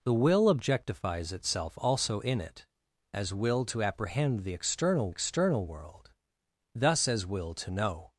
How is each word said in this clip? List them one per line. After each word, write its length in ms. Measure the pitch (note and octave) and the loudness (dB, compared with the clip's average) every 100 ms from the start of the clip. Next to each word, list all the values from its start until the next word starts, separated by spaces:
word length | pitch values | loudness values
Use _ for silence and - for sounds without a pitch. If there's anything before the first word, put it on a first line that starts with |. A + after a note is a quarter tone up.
The 120 | - | 2
will 360 | A#2 C#3 F#3+ A3 | 4 6 6 6
objectifies 800 | D3 - C3 - G2 F#2+ E2+ E2 | 4 2 0 -2 -4 -2 -2 -4
itself 460 | F#2 - F#2 E2 - | -6 -4 -4 -4 -2
also 440 | B2 C3 - G#2 | 0 0 0 -2
in 200 | B2 B2+ | -2 -2
it, 240 | E2 - - _ _ _ _ | -4 -14 -20 _ _ _ _
as 220 | G2+ F#2 | -6 -4
will 300 | G2 A#2 B2 | -2 0 0
to 180 | B2 A#2 | 0 0
apprehend 560 | G#2 - G2+ C3+ D3 A#2 | -2 -2 -4 0 0 0
the 140 | F#2+ | -4
external 580 | F2 - - E3+ F3 G2 | -4 -4 0 2 2 0
external 580 | - - - F#3 B2+ | -4 -4 0 2 2
world, 480 | F2 D#2 D#2 - - _ _ _ _ _ _ | -2 -8 -14 -18 -20 _ _ _ _ _ _
thus 360 | A2+ C#3 D#3+ - | 0 2 4 2
as 180 | A2+ F2+ | 0 -2
will 260 | G2 E2 | -4 -4
to 160 | E2 - | -8 -4
know. 400 | F#2+ G#2+ E2 E2 | -2 -2 -2 -12